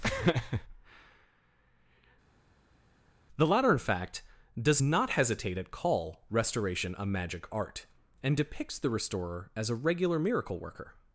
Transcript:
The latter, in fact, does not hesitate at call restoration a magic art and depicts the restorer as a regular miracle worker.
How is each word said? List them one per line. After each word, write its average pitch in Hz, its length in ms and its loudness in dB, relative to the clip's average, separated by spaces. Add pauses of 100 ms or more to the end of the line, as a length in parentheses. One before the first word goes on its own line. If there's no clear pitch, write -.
(3250)
The 156 100 6
latter, 233 240 6
in 143 80 6
fact, 92 440 -2 (380)
does 135 220 4
not 160 300 4
hesitate 104 460 0
at 92 140 -8
call 87 580 -2
restoration 101 720 0
a 101 60 -4
magic 90 480 -4
art - 340 -6 (340)
and 139 160 2
depicts - 420 -4
the 143 100 0
restorer 90 640 -4
as 110 140 -4
a 120 60 -2
regular 170 440 0
miracle 160 400 -2
worker. - 380 -12 (180)